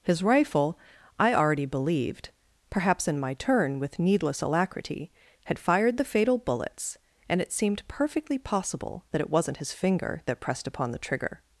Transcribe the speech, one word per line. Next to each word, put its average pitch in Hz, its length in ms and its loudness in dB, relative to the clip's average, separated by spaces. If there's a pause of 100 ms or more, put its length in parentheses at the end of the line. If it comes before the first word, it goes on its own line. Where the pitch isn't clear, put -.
His 175 200 2
rifle, 190 540 4 (420)
I 240 140 4
already 151 320 2
believed, 139 640 -2 (400)
perhaps 185 380 0
in 147 120 0
my 135 140 -4
turn 143 460 0
with 139 200 -4
needless 170 420 2
alacrity, 160 720 -2 (340)
had - 140 -4
fired 214 380 4
the 277 80 2
fatal 233 320 2
bullets, - 600 -4 (320)
and 180 120 2
it - 100 -4
seemed 202 360 0
perfectly 302 500 -2
possible - 760 -4
that 151 100 0
it - 80 -4
wasn't 160 280 0
his - 160 -8
finger - 520 0
that 123 140 -2
pressed - 280 -4
upon 131 240 -4
the 123 80 -8
trigger. - 420 -6 (180)